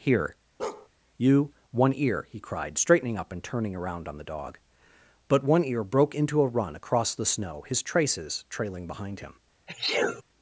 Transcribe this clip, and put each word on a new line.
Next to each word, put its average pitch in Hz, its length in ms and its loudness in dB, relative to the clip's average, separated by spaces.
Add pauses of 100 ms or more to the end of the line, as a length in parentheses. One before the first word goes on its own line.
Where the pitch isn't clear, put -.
"Here, 95 320 2 (800)
you, 139 380 4 (160)
One 131 240 4
Ear!" 123 340 -2
he 107 100 -16
cried, 78 380 -8
straightening 127 400 4
up - 160 -8
and 87 100 -10
turning 110 320 -4
around 87 320 -6
on 76 120 -10
the 76 120 -12
dog. 71 280 -10 (680)
But 139 160 4
One 156 220 4
Ear 120 200 -2
broke 135 300 4
into 147 280 2
a 131 60 4
run 110 280 -2
across - 380 0
the 113 100 -4
snow, 87 420 -4
his 127 140 -2
traces - 720 -2
trailing 92 360 -6
behind 98 340 -8
him. 67 200 -16 (1000)